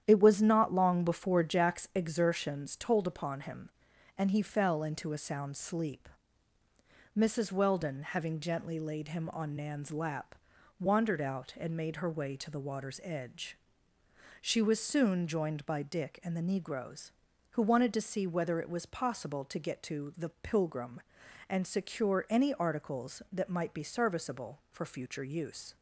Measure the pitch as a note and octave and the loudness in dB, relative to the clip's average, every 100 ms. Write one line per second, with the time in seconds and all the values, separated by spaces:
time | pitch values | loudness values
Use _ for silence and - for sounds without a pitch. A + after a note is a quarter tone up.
0 | - G#3 G#3+ G3+ G#3+ A3 - F#3 F#3 F3+ | 8 10 10 10 6 6 6 6 4 4
1 | F3 E3+ G3 F3+ D#3+ F3+ E3+ - - F#3+ | 2 0 2 4 4 4 2 2 -6 -4
2 | E3 D#3 E3+ E3+ - C#3+ C#3 - - A3 | -2 2 2 2 -4 -6 -8 -10 2 2
3 | F3+ - D3 C#3 - B2 - _ _ _ | 2 -4 -6 -6 -10 -12 -14 _ _ _
4 | - - G3 G#3 - G#3+ F#3+ D#3 D#3 D3+ | -18 -2 2 2 2 2 2 2 -2 -4
5 | D#3+ D3+ - C#3+ C#3+ C#3 - E3+ D#3+ B2+ | -4 -6 -6 -6 -6 -10 -6 -4 -4 -6
6 | - - _ _ _ _ _ _ _ - | -18 -20 _ _ _ _ _ _ _ -20
7 | - G#3 A3 A#3+ G#3 F#3 G3 F#3+ D#3 C3+ | -4 2 2 2 -2 2 2 2 -2 -6
8 | D3 F3+ D#3+ D#3+ E3 E3 - D#3+ D#3 D3+ | -4 -4 -2 -4 -2 -4 -4 -6 -4 -6
9 | D3+ E3+ D#3+ - D#3 D3 D3 D3 C#3+ D3+ | -6 -6 -6 -6 -6 -6 -6 -8 -6 -4
10 | D#3+ C3+ - - _ _ - _ F#3 G#3 | -4 -6 -10 -20 _ _ -20 _ 2 4
11 | A3+ D#3+ C#3 C3+ B2+ - E3 E3 D#3+ D#3 | 2 0 -2 -4 -10 -8 -4 -2 -4 -2
12 | F3 D#3 C#3 C3+ - D3 C#3 C#3 C3+ - | -4 -2 -6 -6 -8 -8 -6 -6 -8 -10
13 | F3+ D3+ A#2+ - - - _ _ _ _ | -8 -8 -8 -12 -14 -14 _ _ _ _
14 | _ _ - - - A#3 G#3+ A3 - D4 | _ _ -20 -10 -2 2 2 2 2 4
15 | A#3 F3+ E3+ D#3+ D#3 D3+ C#3+ D3 C#3+ E3+ | 4 4 0 0 -2 -4 -2 -4 -2 -4
16 | C3+ - F3+ E3 E3+ F#3+ E3 C3+ A#2 C#3+ | -4 -8 -6 -2 0 0 -2 -6 -6 -14
17 | - _ _ _ _ - G#3+ A#3 B3 A3 | -18 _ _ _ _ 0 4 6 4 0
18 | - A3 F#3+ E3+ E3 E3 - E3+ - - | -4 -2 0 0 0 0 -2 -6 -6 -4
19 | B3+ A3 D3+ C#3+ C3+ D#3 D#3 C#3 - D3+ | -4 -4 -6 -6 -6 -6 -6 -8 -6 -6
20 | C#3+ E3 D#3+ _ - G#3+ F3 C3 A#2+ A#2+ | -6 -8 -10 _ 0 0 0 -4 -10 -14
21 | _ - - - - F#3+ F3+ G3+ - - | _ -20 -20 -20 -6 -4 -2 -4 -4 -2
22 | G#3 F#3+ - A#3 C#4+ - E3+ D3+ - C3+ | 2 2 2 2 2 2 0 0 -4 -8
23 | B2 - - F#3 F#3 F3+ E3 D#3 D3 - | -8 -12 -10 -4 -2 -2 -2 -6 -6 0
24 | A#3 E3+ - B2+ A2+ C#3+ _ - E3+ - | 0 0 -6 -8 -10 -12 _ -10 -8 -8
25 | B2+ - C3+ D#3+ C#3 - - _ | -10 -8 -6 -6 -6 -10 -18 _